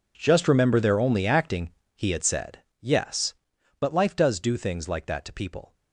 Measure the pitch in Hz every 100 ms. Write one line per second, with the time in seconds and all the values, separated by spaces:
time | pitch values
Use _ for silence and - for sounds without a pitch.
0 | _ _ - 170 - 131 127 117 107 101
1 | 127 107 95 151 - 90 85 _ _ _
2 | 101 82 - 87 - - _ _ 113 139
3 | - - - _ _ _ _ _ 139 160
4 | 196 - 151 98 120 120 101 85 85 82
5 | - 76 - - 95 - - _ _